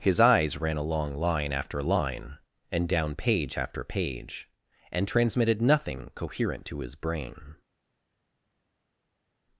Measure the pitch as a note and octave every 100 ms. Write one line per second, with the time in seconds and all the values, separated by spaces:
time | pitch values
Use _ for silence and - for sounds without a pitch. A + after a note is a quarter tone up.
0 | G2 F#2 A#2+ G#2+ D#2 - D#2+ D#2 D2+ D#2+
1 | D2 C#2+ E2+ D#2+ D2 C#2 - C#2+ C#2+ F#2+
2 | C#2 A#1+ G#1+ C#2+ _ _ _ F2 E2+ E2
3 | D#2 D2 B2 G2+ C#2+ - C2 - - G2+
4 | D#2+ B1 A1 - - _ _ _ _ F2
5 | G2 A#2+ A#2+ B2 A2+ G#2+ A#2+ D3 - C2
6 | A#1+ - E2 - A2 C2+ - C#2+ B1 C2
7 | D#2+ E2 B1 - C#2 D2+ _ _ _ _
8 | _ _ _ _ _ _ _ _ _ _
9 | _ _ _ _ _